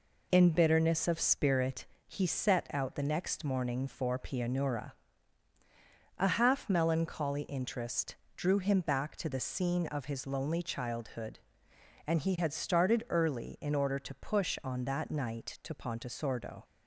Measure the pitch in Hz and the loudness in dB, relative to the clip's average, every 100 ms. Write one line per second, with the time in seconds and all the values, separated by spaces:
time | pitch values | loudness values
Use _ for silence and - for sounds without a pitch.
0 | _ _ _ 180 180 160 160 160 160 165 | _ _ _ 6 8 8 6 6 4 2
1 | - 170 - - 143 131 127 - - - | 0 0 0 2 2 2 0 -4 -14 -20
2 | _ - 185 - - 185 - 147 135 - | _ -2 0 0 2 2 2 -4 -2 -2
3 | 143 156 - - 147 131 123 123 135 - | 0 -2 -4 -6 -2 -2 0 -2 -4 -2
4 | 123 127 - 131 120 131 139 117 - - | -2 -2 -2 -2 0 0 0 -2 -6 -16
5 | _ _ _ _ _ _ _ _ - _ | _ _ _ _ _ _ _ _ -20 _
6 | _ - 190 165 240 269 - 180 165 160 | _ -2 0 4 2 2 2 2 4 2
7 | 165 - 143 143 - 135 127 - 123 - | 0 -2 -2 -2 -4 -4 -4 -6 -6 -6
8 | - - _ - 180 196 185 196 170 135 | -8 -12 _ -2 2 2 4 2 2 0
9 | 147 - 151 131 - - 180 175 175 143 | -2 -4 -4 -4 -4 -2 0 2 0 -4
10 | 139 135 135 135 143 170 - - 120 117 | -4 -6 -4 -2 0 -2 -4 -4 -4 -4
11 | 113 - 110 - _ _ _ - - - | -6 -8 -8 -10 _ _ _ -20 -20 -14
12 | - 165 185 170 165 - - 175 185 226 | -2 0 2 0 0 -2 0 2 4 2
13 | - 170 165 127 123 - 147 147 139 139 | 2 0 2 -2 -8 -6 -2 0 0 -2
14 | - - - 208 180 - 135 127 127 139 | -6 -12 -2 0 0 -4 -4 -2 -2 -2
15 | - 151 120 117 - - - 160 131 117 | -2 -2 -2 -4 -10 -14 -12 -8 -4 -4
16 | 123 - 143 127 - 98 - _ | -6 -4 -2 -2 -6 -12 -16 _